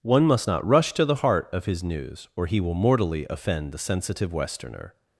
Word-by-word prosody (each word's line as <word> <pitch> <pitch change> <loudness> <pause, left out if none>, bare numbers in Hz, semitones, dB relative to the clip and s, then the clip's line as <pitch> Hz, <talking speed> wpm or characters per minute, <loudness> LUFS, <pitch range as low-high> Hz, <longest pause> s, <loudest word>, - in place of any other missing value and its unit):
One 130 +6 +5
must 130 -7 +3
not - - -1
rush 155 +7 +5
to 160 - +3
the 145 -1 +2
heart 135 -2 +1
of 90 0 -5
his 90 -3 -3
news 80 -7 -8
or 90 - -2
he 105 +4 0
will 85 -1 -3
mortally 95 - +2
offend 75 -2 -4
the 75 - -12
sensitive 95 0 -4
Westerner. 75 -4 -7
95 Hz, 210 wpm, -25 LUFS, 85-130 Hz, -, One